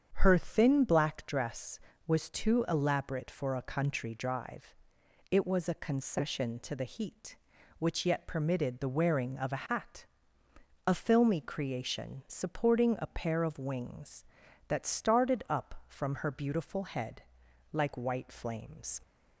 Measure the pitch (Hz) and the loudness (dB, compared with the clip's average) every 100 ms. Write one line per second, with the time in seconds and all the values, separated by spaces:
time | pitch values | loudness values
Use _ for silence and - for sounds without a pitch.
0 | _ - 196 180 - - 247 285 247 165 | _ 8 10 10 4 4 6 6 6 6
1 | 156 - - 139 117 - - - - _ | 4 -2 -4 -2 -2 -6 -12 -14 -18 _
2 | - 160 - - 214 240 - 160 147 143 | -2 0 0 -2 2 2 2 0 2 0
3 | - 131 - - 135 131 - - 139 - | -2 -8 -8 -6 -4 -4 -4 -2 -2 -2
4 | 113 113 127 127 - - - - - _ | -8 -6 -4 -4 -6 -14 -18 -20 -20 _
5 | _ _ _ 196 180 185 175 165 - 135 | _ _ _ 0 2 -2 -2 -6 -4 -4
6 | - - 143 - 120 117 - 135 123 - | -2 -4 -4 -2 -4 -4 -8 -6 -6 -6
7 | 214 _ - - _ _ - - 165 - | -10 _ -20 -20 _ _ -20 -4 -2 0
8 | 175 - - 165 151 175 135 123 135 135 | 0 -2 -2 -2 0 0 0 -2 -2 2
9 | 170 147 123 135 131 135 - - - - | 2 2 0 -4 -4 -6 -4 -6 -6 -20
10 | - _ _ _ _ - - _ - 180 | -20 _ _ _ _ -20 -20 _ -2 0
11 | - 226 233 170 - - 139 127 123 - | 4 6 6 2 -2 -6 -4 -4 -4 -8
12 | 113 135 - - 180 - 233 233 240 226 | -8 -12 -10 -6 -6 0 2 4 4 2
13 | - - 170 165 165 151 135 131 123 - | -4 -4 -2 0 -2 -2 -4 -4 -6 -12
14 | 151 - - - - - _ 151 - - | -14 -16 -18 -20 -20 -20 _ -2 0 -2
15 | - 233 254 247 - 147 - - - - | 2 2 2 0 0 -4 -4 -14 -14 -6
16 | 139 139 156 139 143 156 - 196 190 - | -4 -2 -4 -4 -4 -4 -4 -8 -6 -6
17 | 113 - - - - _ _ 151 147 - | -8 -12 -20 -20 -20 _ _ -2 -2 -2
18 | 123 127 - - 117 113 113 - - - | -4 -4 -6 -10 -8 -8 -12 -12 -8 -8
19 | - _ _ _ | -12 _ _ _